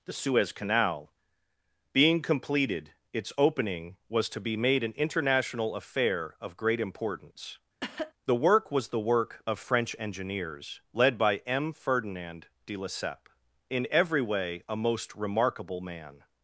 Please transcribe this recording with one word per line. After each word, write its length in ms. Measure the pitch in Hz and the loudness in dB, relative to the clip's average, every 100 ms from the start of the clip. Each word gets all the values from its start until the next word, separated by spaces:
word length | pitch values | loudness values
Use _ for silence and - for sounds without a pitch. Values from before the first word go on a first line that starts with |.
The 80 | - | -10
Suez 380 | - 139 123 101 | -6 2 2 2
Canal 600 | - 101 113 101 76 76 _ _ _ _ _ _ _ _ | -4 0 4 4 0 -8 _ _ _ _ _ _ _ _
being 300 | 135 156 165 | 4 6 4
completed, 680 | 147 147 - 143 131 85 76 _ _ | 2 0 2 0 0 -2 -6 _ _
its 180 | 113 - - | -8 -6 2
opening 600 | 147 143 110 85 85 90 _ | 2 4 -2 -4 -8 -16 _
was 200 | 113 104 | -2 0
to 100 | 110 | -4
be 180 | 104 110 | -4 0
made 260 | 123 135 | 2 2
an 100 | 113 | 0
international 840 | 110 151 165 139 131 120 120 110 | -2 -2 0 2 2 0 -4 -2
affair 580 | 95 - 139 120 90 80 - | -4 -6 0 2 0 -4 -10
of 160 | 104 87 | -12 -2
great 220 | 110 117 | -2 0
importance. 800 | 101 - 113 87 78 - - - _ _ 262 - 311 _ - | -2 -4 -4 -4 -10 -16 -16 -16 _ _ -10 -8 -10 _ 0
The 80 | |
work 360 | 120 160 208 - | 4 6 4 4
was 180 | 143 117 | -2 0
the 100 | 117 | -2
work 420 | 107 120 110 - - | 2 2 0 -6 -4
of 100 | 107 | -4
French 380 | - 123 117 - | 2 2 2 -4
engineers, 840 | 107 95 95 98 85 71 71 - _ | -6 -6 -4 -4 -6 -8 -14 -16 _
led 240 | 110 127 113 | 4 4 6
by 200 | 107 101 - | 2 2 -2
M. 260 | 131 156 | -2 -2
Ferdinand 720 | 151 - 127 107 92 87 82 - _ - | -6 0 0 -2 -8 -8 -12 -16 _ -10
de 80 | |
Lesseps, 560 | 101 95 - 87 71 _ _ _ _ _ | -6 -6 -6 -6 -8 _ _ _ _ _
in 160 | 131 127 | -4 2
every 320 | 156 175 156 | 2 2 0
way 400 | 113 104 87 87 - | 0 0 -2 -6 -6
a 80 | 110 | -2
most 380 | 117 113 - | 0 0 -6
remarkable 680 | - 104 104 123 - 90 92 | -6 -2 2 2 0 -8 -6
man. 440 | 90 85 76 71 _ _ | -6 -10 -12 -18 _ _